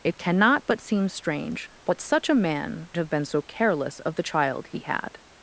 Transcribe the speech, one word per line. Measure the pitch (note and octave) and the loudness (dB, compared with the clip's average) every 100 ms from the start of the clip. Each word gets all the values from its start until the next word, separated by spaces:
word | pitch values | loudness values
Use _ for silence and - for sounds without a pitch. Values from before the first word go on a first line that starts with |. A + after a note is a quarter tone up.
It | D#3+ - | -2 -2
cannot | F3+ F3+ A3 D4 | 0 4 6 4
but | - A3+ | 2 -2
seem | - G3+ G3 | 0 0 0
strange | - - D3 D3 D#3 - - | -2 -4 -4 -4 -8 -10 -8
that | - F3+ | -4 -4
such | - D#4 - | 2 0 4
a | |
man | C#4 F3 D3 D3+ E3 E3 E3+ | 2 4 0 -4 -8 -6 -4
have | D#3+ | -2
been | D3+ D3 | -2 0
so | D3+ | -2
careless | - - A3+ D#3 C3+ - | -4 0 2 2 -2 -4
of | D#3 D#3+ | -4 -4
the | |
child | - D#3+ C#3 B2 - | -2 0 0 -2 -8
he | - | -10
had. | - - - - - - | -4 -4 -4 -14 -20 -20